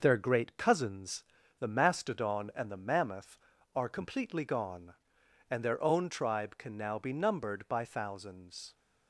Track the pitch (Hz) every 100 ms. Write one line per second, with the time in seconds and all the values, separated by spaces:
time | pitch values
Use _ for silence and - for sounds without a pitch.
0 | 147 120 123 123 - - - 202 117 98
1 | 95 - _ _ _ _ 117 110 165 175
2 | - 120 107 104 104 - 113 95 98 160
3 | 135 95 - - _ _ _ 135 123 -
4 | - - 247 131 147 127 98 90 87 -
5 | _ _ _ _ _ 120 117 117 156 165
6 | 180 - 123 107 104 - 127 107 107 107
7 | 131 143 208 190 110 101 - 120 117 120
8 | 104 98 98 92 90 - - _ _ _